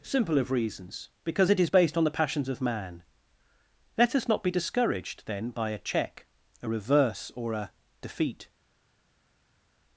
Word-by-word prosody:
''simple 195 - +2
of 130 - -2
reasons, 110 -7 -3
because 185 +3 +3
it 205 -2 +5
is 175 - +5
based 170 -2 +4
on 165 - +5
the 155 -1 +1
passions 150 -3 0
of 135 -1 -4
man." 100 -8 -3 1.0
Let 240 +2 +5
us 270 -4 +1
not 220 -3 +2
be 180 - +2
discouraged 205 +7 -1
then 110 +3 -4
by 115 -2 -3
a 105 - -6
check, - - -3 0.3
a 115 - -5
reverse, 115 +1 +2
or 115 -2 -4
a" 105 -4 -5 0.3
defeat. - - -4
135 Hz, 155 wpm, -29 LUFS, 110-180 Hz, 1.0 s, it